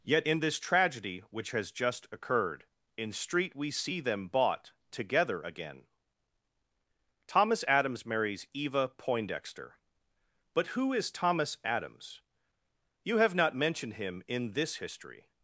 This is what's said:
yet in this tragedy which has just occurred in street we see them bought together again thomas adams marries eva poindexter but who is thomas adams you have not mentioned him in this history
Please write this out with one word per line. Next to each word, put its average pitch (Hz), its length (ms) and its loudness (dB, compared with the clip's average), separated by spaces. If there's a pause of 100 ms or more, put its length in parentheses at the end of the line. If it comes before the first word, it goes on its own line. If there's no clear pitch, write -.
yet 151 240 2
in 156 160 2
this 156 180 0
tragedy 135 640 0 (100)
which 110 200 -6
has 107 200 -2
just - 420 -2
occurred 101 520 -2 (320)
in 110 160 -4
street 175 420 -2
we 147 160 -6
see 165 300 -4
them 104 260 -2
bought 113 440 0 (200)
together 113 520 0
again 78 440 -10 (1400)
thomas 214 400 4
adams 135 380 2
marries 107 480 -2
eva 135 360 0
poindexter 92 880 -4 (760)
but 175 160 2
who 269 240 -2
is 240 180 0
thomas 170 540 0
adams 95 560 -4 (840)
you 214 140 2
have 214 160 6
not 160 220 4
mentioned 139 380 0
him 95 320 -4
in 123 260 -2
this 143 240 -2
history - 540 -12 (120)